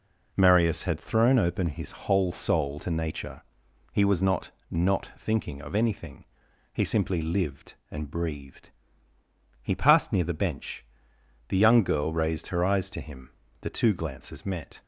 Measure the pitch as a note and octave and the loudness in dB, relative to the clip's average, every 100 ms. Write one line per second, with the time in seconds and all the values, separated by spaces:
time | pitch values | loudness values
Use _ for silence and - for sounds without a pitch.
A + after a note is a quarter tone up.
0 | _ _ _ - F#2 F2+ E2+ D#2+ - D#2+ | _ _ _ 2 6 6 4 0 -2 -4
1 | - A2 A#2 C3 F2 F2+ F2 D#2 D2+ - | 0 2 4 4 2 0 -2 -2 -8 -10
2 | - G2 F#2 - - E2+ C#2+ D2 - E2 | 0 0 0 -2 0 0 0 -4 -4 -2
3 | D#2+ - C#2+ C#2 _ _ _ _ _ - | -2 -4 -10 -12 _ _ _ _ _ 2
4 | G2+ F2+ F#2+ F#2 - _ _ E2+ F2+ G2 | 2 4 2 0 -4 _ _ 0 2 0
5 | - - - A2 - C#2 D2 F#2+ A#2 G#2 | -4 -10 -2 -2 -2 -10 -4 0 0 -2
6 | D2+ - - _ _ _ _ - G2+ A2 | -10 -14 -20 _ _ _ _ -4 0 0
7 | F#2 F2 D#2 F#2 D#2 C#2 - - _ D2+ | 0 -2 0 0 -2 -6 -20 -20 _ -6
8 | D2 E2 E2+ C#2+ C#2 - - _ _ _ | -4 -2 -2 -4 -12 -18 -20 _ _ _
9 | _ _ _ _ _ _ - F#2 C#3+ D#3 | _ _ _ _ _ _ -4 2 4 4
10 | - F#2+ E2 D#2 F#2+ D2 - - _ _ | 2 -2 0 0 -2 -2 -10 -14 _ _
11 | _ _ _ _ _ F#2+ G#2+ A#2+ F2+ D2+ | _ _ _ _ _ 4 6 6 4 0
12 | D2+ D#2+ D#2+ D#2+ - F2 F#2 G2 F#2 - | 0 0 0 -2 -4 -2 2 0 -2 -8
13 | C2 C2+ B1+ _ _ _ - - A#2 F2+ | -8 -12 -16 _ _ _ -8 0 0 2
14 | D#2+ C2 - D2 G2+ F2+ - - | -4 -6 -10 -6 -4 -6 -8 -18